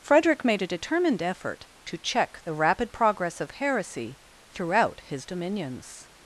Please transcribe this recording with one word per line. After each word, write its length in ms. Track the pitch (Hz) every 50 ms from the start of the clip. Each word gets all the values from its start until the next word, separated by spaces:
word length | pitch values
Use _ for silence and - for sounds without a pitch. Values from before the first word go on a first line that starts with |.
Frederick 420 | - - 285 311 330 339 302 - -
made 200 | 247 214 202 196
a 100 | 175 180
determined 480 | 175 - - 311 349 359 330 240 165
effort 460 | 165 180 185 - - 113 87 - - - - - -
to 120 | - -
check 440 | 165 - - - 240 185 - - -
the 120 | - 175 156
rapid 380 | 151 156 160 190 - 240 226
progress 480 | - - 233 214 202 - 180 170 - -
of 120 | 160 139
heresy 680 | - - 277 285 269 220 175 - - 139 117 107 135 - - - - - - -
throughout 480 | - - 185 165 180 226 214 - - -
his 260 | - - 151 135 -
dominions. 840 | - 185 180 175 180 208 208 165 131 127 - - - - - - - - - -